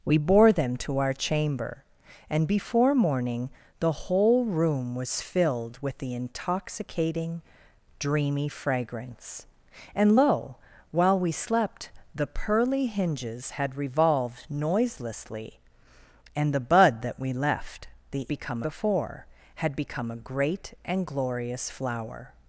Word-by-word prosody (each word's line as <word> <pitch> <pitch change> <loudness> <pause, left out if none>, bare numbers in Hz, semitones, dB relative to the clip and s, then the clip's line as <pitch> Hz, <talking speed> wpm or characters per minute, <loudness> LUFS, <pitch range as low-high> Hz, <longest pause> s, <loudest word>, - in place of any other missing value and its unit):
We 150 - +4
bore 200 +8 +8
them 140 - -1
to 135 +2 -4
our 135 -1 +2
chamber, 145 -3 -2 0.5
and 155 +1 +1
before 235 +7 +3
morning 125 - +1 0.3
the 165 0 +2
whole 205 - +3
room 155 - 0
was 125 0 -2
filled 125 -10 -1
with 140 -1 -5
the 125 -3 -5
intoxicating, 165 - -4 0.6
dreamy 145 0 0
fragrance; 125 -4 -5 0.5
and 210 +2 +6
lo! 255 - +4 0.4
while 185 +3 +5
we 175 -3 0
slept, 230 +2 -2 0.3
the 145 0 -1
pearly 250 +5 +1
hinges 140 - -4
had 140 -2 -3
revolved 140 -3 +1
noiselessly, 145 - -3 0.7
and 150 -1 0
the 140 - +2
bud 155 -3 +7
that 120 0 -6
we 130 0 -3
left 140 - -3 0.2
the 135 0 -4
become 130 -5 -5
before 185 - -2 0.3
had 160 -4 -1
become 130 -5 -5
a 115 - -7
great 140 - -3
and 185 +1 -2
glorious 125 -4 -3
flower. 120 -4 -7
145 Hz, 125 wpm, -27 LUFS, 125-180 Hz, 0.7 s, bore